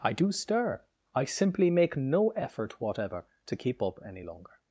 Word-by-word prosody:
I - - +2
do 180 +4 +2
stir; 215 +3 0 0.3
I 130 0 +2
simply 185 +4 +3
make 170 -1 +4
no 160 +10 +3
effort 110 - -6
whatever - - -4 0.2
to - - -4
keep 125 0 -3
up 95 - -2
any 95 -2 -13
longer. 85 0 -16
170 Hz, 180 wpm, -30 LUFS, -, 0.3 s, make